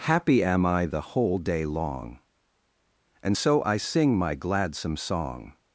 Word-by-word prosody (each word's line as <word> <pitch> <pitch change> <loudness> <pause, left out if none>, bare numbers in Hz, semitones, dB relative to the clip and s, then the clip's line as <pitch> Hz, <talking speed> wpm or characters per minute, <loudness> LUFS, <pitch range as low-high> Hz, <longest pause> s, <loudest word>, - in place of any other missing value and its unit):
Happy 160 -5 +4
am 90 0 +2
I 90 0 +2
the - - -6
whole 90 - +1
day 85 -2 -2
long 75 -6 -5 1.0
And 100 0 0
so 150 +7 +3
I 105 0 +1
sing 140 - +2
my 85 -4 -1
gladsome 85 -1 -3
song." 60 -1 -6
90 Hz, 145 wpm, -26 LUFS, 80-105 Hz, 1.0 s, Happy